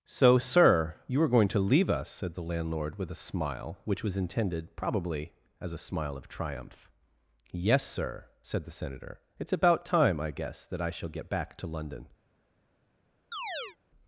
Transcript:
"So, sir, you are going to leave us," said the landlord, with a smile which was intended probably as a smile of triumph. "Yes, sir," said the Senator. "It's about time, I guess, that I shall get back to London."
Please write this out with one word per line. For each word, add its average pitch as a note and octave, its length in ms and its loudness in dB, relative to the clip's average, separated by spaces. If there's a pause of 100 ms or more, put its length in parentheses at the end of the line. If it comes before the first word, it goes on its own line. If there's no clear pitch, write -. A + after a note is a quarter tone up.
"So, B2+ 360 6
sir, F#2 560 4 (120)
you C3 140 2
are D#3+ 60 4
going A#2 220 6
to G#2+ 100 2
leave B2+ 300 4
us," C#2+ 200 0
said F2 240 -6
the F2 100 -6
landlord, E2 540 -2
with F2+ 140 -6
a - 140 -8
smile D2 600 -4
which G#2 180 0
was G2 140 -2
intended F2+ 580 -2
probably E2+ 580 -2 (280)
as F2 120 -6
a D#2 140 -8
smile D2 300 -4
of C2 100 -14
triumph. C#2 640 -8 (600)
"Yes, G2 320 2
sir," B1 420 -6 (160)
said E2+ 240 -6
the - 60 -12
Senator. - 500 -10 (160)
"It's - 160 -4
about F3 320 2
time, A#2 340 4
I D#2 120 -2
guess, D2+ 340 -8
that E2+ 160 -6
I E2+ 80 -2
shall E2 200 -8
get D#2 200 -8
back E2+ 300 -4
to - 80 -6
London." D#2 400 -6 (2000)